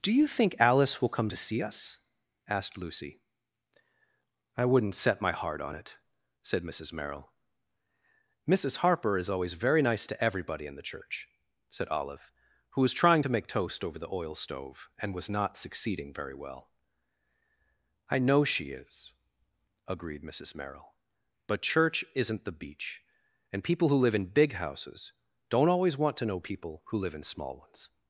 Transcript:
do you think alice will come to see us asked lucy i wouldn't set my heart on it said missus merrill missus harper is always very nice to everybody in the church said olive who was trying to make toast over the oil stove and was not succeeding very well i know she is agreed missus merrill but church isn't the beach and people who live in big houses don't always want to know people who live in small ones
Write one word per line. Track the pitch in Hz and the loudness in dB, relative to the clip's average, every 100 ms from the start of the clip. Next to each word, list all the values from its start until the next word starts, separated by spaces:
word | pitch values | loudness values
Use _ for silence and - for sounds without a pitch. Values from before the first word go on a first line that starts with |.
do | - | 4
you | 247 | 4
think | 302 - 208 - | 4 4 2 6
alice | 117 131 139 - | 6 8 6 2
will | 123 | 0
come | - 107 | 0 -2
to | - | 0
see | - 113 | -2 -2
us | 110 - - - _ _ _ _ - | -4 -6 -8 -10 _ _ _ _ -4
asked | 101 - - | -4 -4 -8
lucy | 87 - 71 - _ _ _ _ _ _ _ _ _ _ _ _ _ - | -6 -6 -8 -14 _ _ _ _ _ _ _ _ _ _ _ _ _ -2
i | |
wouldn't | 123 131 107 - | 4 4 4 2
set | 123 98 | 0 2
my | 92 | -2
heart | 82 85 76 | -2 -4 -4
on | 71 | -6
it | 76 - - _ _ _ _ | -8 -14 -20 _ _ _ _
said | - 95 | -4 -4
missus | 85 - 80 | -4 -8 -8
merrill | 80 73 71 - _ _ _ _ _ _ _ _ _ _ _ - | -8 -8 -10 -16 _ _ _ _ _ _ _ _ _ _ _ 2
missus | 190 139 - | 2 2 2
harper | 180 175 107 95 | 2 4 2 0
is | 92 | 0
always | 95 90 | -2 -2
very | 82 120 156 | -2 2 4
nice | 127 113 - | 4 0 -4
to | - | 0
everybody | 113 95 85 76 73 | 0 0 -6 -8 -8
in | 69 | -10
the | |
church | - - - - - _ _ _ _ | -12 -14 -12 -12 -14 _ _ _ _
said | - 92 | -8 -2
olive | 76 71 73 - _ _ _ _ | -2 -4 -10 -18 _ _ _ _
who | - | 2
was | 131 | 2
trying | - 170 165 | 6 6 6
to | 135 | 4
make | 117 - | 0 0
toast | 110 87 - 90 | -2 -2 -4 -6
over | 78 | -6
the | 82 | -8
oil | 92 80 | -6 -6
stove | 76 - 67 67 67 - - | -8 -8 -8 -10 -16 -20 -8
and | 104 | -6
was | 90 87 | -6 -4
not | 104 101 - | -2 -2 -4
succeeding | - - 117 85 71 | -4 -4 -4 -4 -6
very | 69 69 | -10 -10
well | 67 69 65 _ _ _ _ _ _ _ _ _ _ _ _ _ _ _ | -10 -12 -14 _ _ _ _ _ _ _ _ _ _ _ _ _ _ _
i | 135 | 0
know | 127 139 | 4 4
she | 147 - 71 | 4 0 -4
is | 65 62 - - _ _ _ _ _ _ _ - | -10 -10 -12 -12 _ _ _ _ _ _ _ -8
agreed | 92 85 73 | -8 -6 -10
missus | 76 - - | -10 -8 -8
merrill | 76 69 71 - _ _ _ _ _ - | -10 -12 -14 -20 _ _ _ _ _ -4
but | 104 | -2
church | - 160 160 160 - | 2 2 2 0 -4
isn't | 135 110 110 | -2 -2 -2
the | - | -6
beach | 80 73 71 - - _ _ _ _ _ | -10 -14 -10 -12 -12 _ _ _ _ _
and | 98 | -6
people | - 170 160 | -2 2 4
who | 139 | 6
live | 123 | 4
in | 107 92 | 4 2
big | 110 151 | 4 4
houses | 104 80 69 - - - _ _ _ _ | 2 -6 -6 -10 -12 -14 _ _ _ _
don't | 117 160 | 4 4
always | 180 185 139 | 4 2 2
want | 151 - | -2 0
to | 113 | -2
know | 92 | -2
people | - 98 85 78 - | -6 -8 -8 -12 -4
who | 107 | -2
live | 92 | -2
in | 78 | -4
small | 73 - 67 65 | -8 -8 -10 -10
ones | - - - _ | -12 -12 -12 _